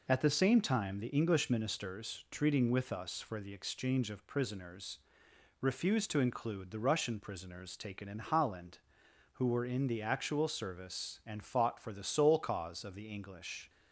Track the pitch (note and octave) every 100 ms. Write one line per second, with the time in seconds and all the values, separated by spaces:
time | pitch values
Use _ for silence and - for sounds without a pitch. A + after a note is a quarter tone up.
0 | - B2+ D3+ - F#3+ A#3 - B2 F#2+ G2
1 | A2+ D#3 E3 D#3+ - A#2 A2 - G2 F#2+
2 | A2+ - - - D3 C#3+ A#2+ B2 - F#2+
3 | F2+ - - A2 G2+ G2+ - - C3 C3
4 | A2 G2+ - C#3+ B2 G2+ F2+ F2+ - -
5 | _ _ - - _ _ C3 - F3+ A3
6 | - D3 B2+ - A#2 G2+ F#2 G#2+ A#2+ D#3+
7 | - G#2+ - F#2+ F2+ F2 F2+ - G#2 F#2+
8 | G2 G#2+ G2 D#3+ C3+ F2+ F2 - _ _
9 | _ _ _ - B2+ A#2+ A#2+ B2+ C3+ A2+
10 | G#2+ C3 - D3 D#3 - G2+ F2+ F#2 -
11 | - - - G#2 - B2+ A#2 - - G2
12 | - - D3 D#3+ - F#2+ E2+ F2 G#2 F#2+
13 | G#2+ G#2 G2 F2+ - - - _ _